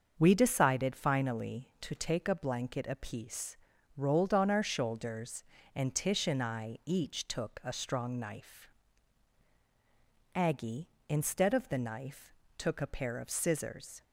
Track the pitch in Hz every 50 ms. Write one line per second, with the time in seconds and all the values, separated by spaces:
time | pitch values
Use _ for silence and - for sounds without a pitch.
0 | _ _ _ - 160 175 202 190 254 240 - - 165 135 131 123 131 131 123 -
1 | - 147 135 135 135 131 120 113 110 107 110 117 131 _ _ _ - - 151 -
2 | - - 160 180 - - 190 165 - 135 123 120 123 123 - 117 - - 139 _
3 | - - - 117 110 123 - - - - - - - _ _ _ _ _ - 139
4 | 139 139 147 165 190 190 214 196 196 202 208 208 208 - - - 127 113 113 110
5 | - 117 110 110 117 - - - _ - - - - - _ - 135 131 - -
6 | - 185 208 - - 180 147 135 123 113 113 113 110 113 113 - _ - 180 190
7 | 143 117 - - - - - - 110 104 - - - 127 127 - - - 143 127
8 | 120 123 123 123 117 104 104 - - - - - - - _ _ _ _ _ _
9 | _ _ _ _ _ _ _ _ _ _ _ _ _ _ _ _ _ _ _ _
10 | _ _ _ _ _ _ _ 180 180 165 151 - - 113 113 135 170 _ _ _
11 | _ - 151 147 147 - - - 185 202 226 262 - - - 127 123 113 110 113
12 | 135 135 - - - - - _ _ _ _ - - 165 156 - 147 - - -
13 | 135 120 120 123 123 - - - - 175 160 143 - 113 - - - - - -
14 | _ _